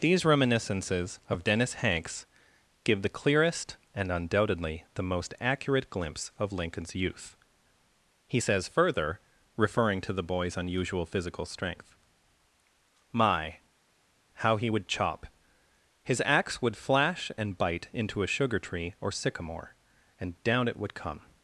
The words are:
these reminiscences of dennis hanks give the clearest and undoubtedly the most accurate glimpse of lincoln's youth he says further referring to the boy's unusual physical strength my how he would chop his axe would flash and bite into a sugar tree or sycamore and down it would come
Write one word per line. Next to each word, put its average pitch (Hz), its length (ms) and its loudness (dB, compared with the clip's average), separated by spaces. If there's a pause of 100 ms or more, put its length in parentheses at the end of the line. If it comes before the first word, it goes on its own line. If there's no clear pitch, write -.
these 170 240 4
reminiscences 113 920 4 (100)
of 87 140 -2
dennis 113 300 4
hanks - 520 -2 (580)
give 101 200 2
the 101 140 -2
clearest 156 600 2 (160)
and 95 180 -2
undoubtedly 85 720 0 (120)
the 95 80 -4
most 90 360 -2
accurate 131 520 -2
glimpse 82 480 -6
of 104 120 -2
lincoln's 85 440 -6
youth - 400 -4 (920)
he 127 120 0
says 101 320 2
further 123 500 0 (380)
referring 107 460 2
to 101 100 -6
the 92 100 -2
boy's 90 340 -2
unusual 90 480 -2
physical 87 400 -4
strength - 520 -8 (1120)
my 90 460 2 (840)
how 113 140 4
he 117 120 -2
would 107 220 -2
chop - 380 -2 (760)
his - 220 -2
axe 156 380 0
would 117 120 0
flash 143 640 0
and 104 220 -4
bite 87 340 0
into 104 300 -2
a 90 100 -2
sugar 120 260 0
tree 87 400 -6
or 101 120 -4
sycamore - 640 -6 (460)
and 90 240 -8
down 120 240 2
it - 80 -6
would 101 160 -6
come 76 280 -8 (240)